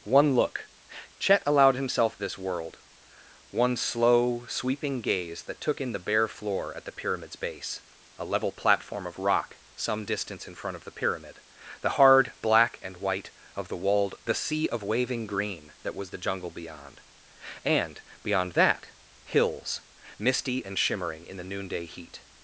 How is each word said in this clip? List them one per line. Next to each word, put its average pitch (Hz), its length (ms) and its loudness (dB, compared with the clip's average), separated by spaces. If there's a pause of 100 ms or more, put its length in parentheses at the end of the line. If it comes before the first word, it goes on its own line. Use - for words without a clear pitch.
One 139 300 6
look 117 340 2 (520)
Chet - 260 4
allowed 139 300 6
himself 123 420 0
this 98 220 -6
world 87 400 -4 (720)
one 123 240 2
slow, 120 720 2
sweeping 135 540 -2
gaze 92 440 -2
that - 140 -8
took 147 220 -2
in 127 120 -4
the 98 60 -4
bare 107 280 0
floor 92 480 -4
at 87 100 -12
the 80 60 -8
pyramid's 87 440 -6
base, 80 460 -8 (380)
a 90 60 -6
level 101 260 0
platform 101 560 0
of 87 100 -8
rock 95 400 0 (180)
some 107 300 -4
distance 101 420 -6
in 92 60 -12
front 90 240 -8
of - 80 -14
the 82 60 -12
pyramid, 82 480 -4 (420)
the - 160 0
hard 135 360 8 (100)
black 113 400 4
and 95 140 -10
white 95 340 -2 (240)
of 95 140 -4
the 98 80 -2
walled 98 380 2 (100)
the 113 80 0
sea 156 360 -2
of 113 120 -2
waving 113 460 0
green 98 460 -4 (100)
that 87 120 -4
was 95 140 -6
the 98 80 -10
jungle 92 320 -2
beyond, 78 520 -12 (640)
and, 92 380 0 (220)
beyond 92 300 0
that, - 380 2 (340)
hills, 95 560 0 (360)
misty 123 480 -2
and 98 140 -4
shimmering 87 480 -2
in 95 100 -10
the 90 60 -8
noonday 92 420 -4
heat. - 400 -14 (180)